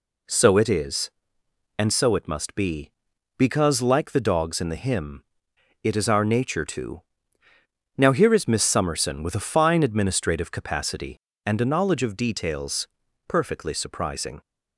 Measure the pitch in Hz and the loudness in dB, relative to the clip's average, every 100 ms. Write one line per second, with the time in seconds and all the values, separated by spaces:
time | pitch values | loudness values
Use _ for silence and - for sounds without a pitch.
0 | _ _ _ - 113 98 113 87 69 - | _ _ _ 4 6 6 4 0 -2 -6
1 | - _ _ _ _ _ _ - 107 - | -8 _ _ _ _ _ _ -2 0 2
2 | 131 95 - 76 - - 95 76 73 _ | 2 0 -2 -8 -6 -4 -4 -4 -10 _
3 | _ _ _ - 131 147 147 127 123 131 | _ _ _ -2 0 4 2 2 2 2
4 | - 143 107 87 82 - 85 80 135 110 | 2 -2 2 0 0 -4 -4 -4 -2 -4
5 | 73 71 _ _ _ _ _ _ 110 107 | -6 -14 _ _ _ _ _ _ -2 0
6 | 107 104 107 117 131 - 76 - 58 78 | 2 2 2 0 0 -4 -6 -8 -10 -12
7 | _ _ _ _ _ _ _ _ _ - | _ _ _ _ _ _ _ _ _ 2
8 | 135 127 226 220 - 110 - 117 90 78 | 4 6 4 4 2 0 2 2 0 -2
9 | - 69 85 104 - 160 160 170 113 107 | -4 -4 -6 -4 -2 2 4 4 2 2
10 | 98 - - 82 85 - - 76 - - | 0 0 -2 -2 -4 -8 -6 -6 -4 -8
11 | 71 - _ _ 104 107 123 156 196 160 | -10 -12 _ _ -4 -2 0 0 0 0
12 | 123 95 120 101 87 73 71 - - _ | -2 -2 -4 -2 -4 -4 -6 -6 -8 _
13 | _ _ - 170 139 78 80 71 76 - | _ _ -4 -4 -2 -6 -6 -6 -8 -6
14 | 80 69 - 71 _ _ _ | -6 -6 -10 -12 _ _ _